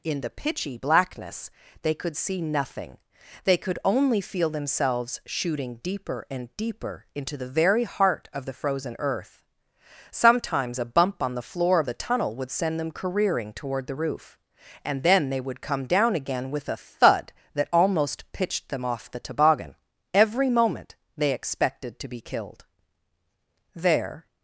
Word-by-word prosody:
In 150 -3 -2
the 120 - -5
pitchy 160 - -4
blackness 160 +9 +1 0.3
they 155 -1 +1
could 165 0 -6
see 190 +3 -2
nothing. 150 -4 -4 0.4
They 185 -2 +5
could 180 +1 -4
only 240 +1 +3
feel 175 -3 -1
themselves 135 -5 -1
shooting 140 -8 -3
deeper 185 +11 -6
and 125 -2 -8
deeper 225 +1 -6
into 145 0 -5
the 130 -2 -7
very 180 - +4
heart 195 -5 +1
of 140 -2 -6
the 135 - -6
frozen 135 -2 -4
earth. - - -4 0.7
Sometimes 135 - +4
a 120 - -1
bump 170 +11 +3
on 125 -1 -1
the 125 - -5
floor 175 +5 +2
of 145 -5 -1
the 120 - -3
tunnel 240 - -1
would 130 0 -6
send 160 -1 -1
them 160 0 -3
careering 180 - -1
toward 135 -1 -5
the 135 - -5
roof, 160 +3 -5 0.5
and 135 -2 -3
then 180 -5 +6
they 135 -1 -2
would 130 0 -7
come 140 -2 -3
down 205 - +4
again 130 -3 -4
with 150 -1 -4
a - - -3
thud - - +5 0.2
that 145 0 -1
almost 170 -5 +2
pitched 185 -2 -3
them 135 -3 -5
off 120 -3 -4
the 125 - -7
toboggan. 150 - +3 0.4
Every 220 +7 +5
moment 235 -2 +1 0.2
they 150 -2 +2
expected 125 -1 -2
to 135 - -8
be 120 0 -8
killed. - - -8 1.1
There - - 0
150 Hz, 160 wpm, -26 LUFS, 130-185 Hz, 1.1 s, then